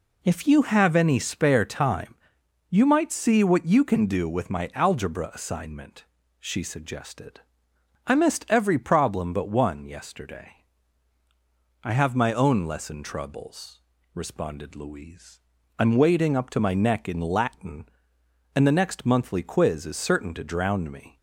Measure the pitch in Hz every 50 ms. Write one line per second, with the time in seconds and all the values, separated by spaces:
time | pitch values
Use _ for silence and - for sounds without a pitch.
0 | _ _ _ _ _ 185 175 - - 294 285 302 - - 214 214 196 180 156 170
1 | 165 165 139 113 - - - _ 160 147 139 117 95 - - - 147 131 98 85
2 | - - - _ _ _ _ _ _ _ _ _ _ _ 175 190 254 285 302 302
3 | 330 - - - - 240 220 220 208 185 180 180 165 165 190 262 277 - 226 -
4 | 107 - 98 92 85 80 82 90 85 - 98 85 87 85 - 127 160 190 185 127
5 | 101 85 80 85 80 85 - - - - - 80 80 76 76 71 69 - _ -
6 | _ _ _ _ _ _ _ _ - - - 90 85 - - 80 78 - - -
7 | - - - - - 71 _ - _ _ _ _ _ _ _ _ _ _ _ _
8 | _ - 254 294 339 320 - - - - 208 240 208 202 180 127 - - 170 156
9 | 143 117 98 92 87 87 87 98 - 101 101 120 131 101 76 71 71 71 73 76
10 | - - - - 73 71 71 - - - - _ _ _ _ _ _ _ _ _
11 | _ _ _ _ _ _ _ _ _ _ _ _ _ _ _ _ - 117 107 131
12 | 143 135 123 127 117 113 110 117 131 143 131 101 85 80 78 76 - - 76 73
13 | 71 - - 80 71 69 71 - - - - - - - - _ _ _ _ _
14 | _ _ _ 85 82 - - - 82 76 73 71 76 73 - 73 73 73 76 71
15 | 73 82 85 87 - - - _ _ _ _ _ _ _ _ - 120 113 113 120
16 | 147 165 175 160 165 156 143 127 123 - - 117 107 98 92 95 104 117 113 -
17 | _ - 87 82 85 82 90 104 120 127 - _ - 82 78 - - _ _ _
18 | _ _ _ _ _ _ _ _ _ _ _ 135 139 143 147 175 190 185 - -
19 | - 120 123 123 113 - 98 90 - - - 180 175 117 85 73 80 80 73 -
20 | - - 180 - - 95 82 87 85 78 82 87 90 98 101 98 85 73 69 69
21 | - - _ _